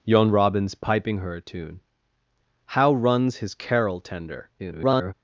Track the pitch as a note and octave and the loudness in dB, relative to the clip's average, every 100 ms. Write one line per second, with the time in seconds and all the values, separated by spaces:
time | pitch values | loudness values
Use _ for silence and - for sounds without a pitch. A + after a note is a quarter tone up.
0 | - A2 A2 G#2 G2+ G2+ G2 - - G#2+ | 4 4 6 4 2 0 -4 -6 -2 -2
1 | A2 G#2 F#2 F2 - F2+ D#2+ E2+ _ _ | -2 -8 -8 -12 -12 -12 -12 -16 _ _
2 | _ _ _ _ _ _ - C3+ C#3+ C3+ | _ _ _ _ _ _ -4 2 4 4
3 | A#2+ B2 B2+ - G#2 - - A#2+ G#2+ F2+ | 2 2 0 -2 -10 -10 -2 0 0 -4
4 | - F2+ D#2+ C2+ - _ F#2 D#2+ B2+ C3 | -10 -12 -10 -14 -16 _ -12 -2 2 2
5 | F#2+ - | -2 -10